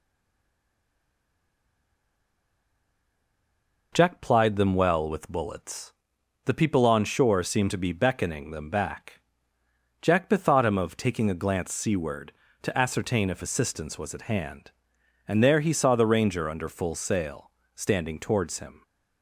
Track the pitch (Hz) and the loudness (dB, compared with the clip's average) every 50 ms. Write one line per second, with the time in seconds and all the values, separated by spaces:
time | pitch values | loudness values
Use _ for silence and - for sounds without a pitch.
0 | _ _ _ _ _ _ _ _ _ _ _ _ _ _ _ _ _ _ _ _ | _ _ _ _ _ _ _ _ _ _ _ _ _ _ _ _ _ _ _ _
1 | _ _ _ _ _ _ _ _ _ _ _ _ _ _ _ _ _ _ _ _ | _ _ _ _ _ _ _ _ _ _ _ _ _ _ _ _ _ _ _ _
2 | _ _ _ _ _ _ _ _ _ _ _ _ _ _ _ _ _ _ _ _ | _ _ _ _ _ _ _ _ _ _ _ _ _ _ _ _ _ _ _ _
3 | _ _ _ _ _ _ _ _ _ _ _ _ _ _ _ _ _ _ - - | _ _ _ _ _ _ _ _ _ _ _ _ _ _ _ _ _ _ 4 4
4 | 170 175 - _ - - 123 117 110 110 104 98 101 98 92 92 92 90 85 80 | 4 4 2 _ -2 2 4 4 4 4 2 2 2 2 4 4 4 4 2 0
5 | 78 78 78 78 - - 87 87 78 - - - _ - - - - - _ _ | 0 -4 -6 -8 -10 -8 -6 -6 -6 -6 -10 -14 _ -14 -14 -14 -14 -18 _ _
6 | _ _ _ _ _ _ _ _ _ - 135 - 165 143 - 131 123 117 113 110 | _ _ _ _ _ _ _ _ _ -4 0 0 0 2 4 4 6 6 6 4
7 | 104 - - - 139 117 101 90 85 - - 110 101 95 101 90 92 90 85 80 | 2 0 2 2 4 4 4 2 0 0 0 0 0 0 -2 -2 -4 -4 -2 0
8 | 117 127 127 - 101 85 78 73 71 76 80 78 76 78 - 104 98 78 73 - | 0 0 0 0 -4 -4 -4 -10 -12 -12 -12 -12 -10 -4 -2 -2 -2 -2 -6 -12
9 | _ - - _ _ _ _ _ _ _ _ _ _ _ _ _ _ _ _ _ | _ -20 -20 _ _ _ _ _ _ _ _ _ _ _ _ _ _ _ _ _
10 | - - 170 190 185 _ 220 185 - - 143 131 120 110 101 95 90 85 - - | 2 2 2 2 2 _ -2 2 2 4 4 4 4 4 2 0 -2 -4 -6 -4
11 | - 127 120 - 110 104 95 85 98 98 95 92 82 - - - - 113 104 92 | -4 -4 -2 0 -2 -2 -2 -2 -2 -2 -2 -2 -4 -6 -8 -6 -2 -2 -2 -2
12 | 80 76 71 71 71 - _ _ _ _ _ _ - - - 123 127 123 - 120 | -2 -6 -8 -8 -12 -18 _ _ _ _ _ _ -8 -4 -2 -2 -2 0 -2 -6
13 | 101 - 131 113 101 92 87 - 92 - - - - - - - 80 - - - | -4 -2 0 0 0 0 -2 -6 -8 -6 -2 -2 -2 -4 -4 -8 -10 -10 -10 -12
14 | 78 - - - - - 113 98 80 69 73 69 _ - _ _ _ _ _ _ | -12 -12 -12 -12 -6 -4 -4 -4 -4 -6 -12 -16 _ -20 _ _ _ _ _ _
15 | _ _ _ _ _ - 101 107 117 135 156 151 147 165 147 - - 135 123 117 | _ _ _ _ _ -2 2 4 6 6 4 4 2 0 0 2 2 2 4 4
16 | 113 110 113 110 110 104 90 87 78 78 80 80 - - - - 92 85 80 - | 4 4 4 4 2 0 0 -2 -4 -4 -6 -6 -8 -10 -6 -6 -6 -4 -4 -6
17 | - - 101 90 80 71 69 - - _ _ _ _ _ _ - - - 107 92 | -4 -4 -2 -2 -2 -6 -10 -14 -20 _ _ _ _ _ _ -6 -2 -2 -2 -2
18 | 82 78 78 78 - - 113 101 87 76 - - 76 69 - - _ _ _ _ | -2 -6 -10 -10 -4 -2 -2 -2 0 -4 -8 -12 -12 -16 -18 -20 _ _ _ _
19 | _ _ _ _ | _ _ _ _